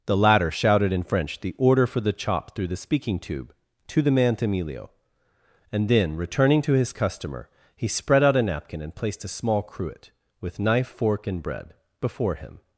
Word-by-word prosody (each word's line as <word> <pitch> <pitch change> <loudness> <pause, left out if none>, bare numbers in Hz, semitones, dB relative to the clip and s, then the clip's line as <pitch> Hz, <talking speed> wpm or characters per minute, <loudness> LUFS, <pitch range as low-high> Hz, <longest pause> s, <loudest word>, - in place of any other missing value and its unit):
The 100 - +1
latter 105 -5 +6
shouted 105 0 +3
in 90 -1 -1
French 85 -4 -3
the 95 -3 -7
order 130 0 +5
for 125 +1 -3
the 105 -1 0
chop - - -4
through 95 - -3
the 90 - -5
speaking 110 - -2
tube 70 -8 -9 0.3
to 155 - +2
the 145 -1 +2
man 125 -4 +3
Emilio, 90 - -4 0.8
and 105 0 -1
then 100 -10 +3
returning 135 - +3
to 145 -1 0
his 130 -3 +2
customer - - -5 0.3
he - - -4
spread 140 0 +3
out 140 -1 +6
a 125 - +4
napkin 85 -4 -5
and 75 +1 -11
placed 105 -3 -5
a 100 - -9
small 105 +1 -1
cruet, 105 - -10 0.3
with 90 0 -9
knife, 115 +5 +2
fork, 105 -4 -2
and 90 -4 -4
bread - - -9 0.3
before - - -2
him. - - -16
105 Hz, 195 wpm, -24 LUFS, 90-125 Hz, 0.8 s, latter